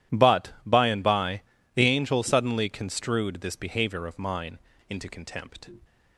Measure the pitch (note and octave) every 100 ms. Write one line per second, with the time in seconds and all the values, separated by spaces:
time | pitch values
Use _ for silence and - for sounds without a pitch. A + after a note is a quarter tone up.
0 | _ G#2+ B2+ G2 - - G#2+ A#2+ A#2+ G#2
1 | G2 G#2 F#2 G2+ _ _ _ - B2 C3+
2 | C#3 B2+ A#2 C3 A#2+ A2+ G#2+ - G2 -
3 | - A#2 G#2 F2 F2+ - F2+ A#2 A2+ F#2
4 | E2+ - G2 F#2 E2 F2+ _ _ _ G2
5 | G2 - E2+ F2 D#2+ - - - _ _
6 | _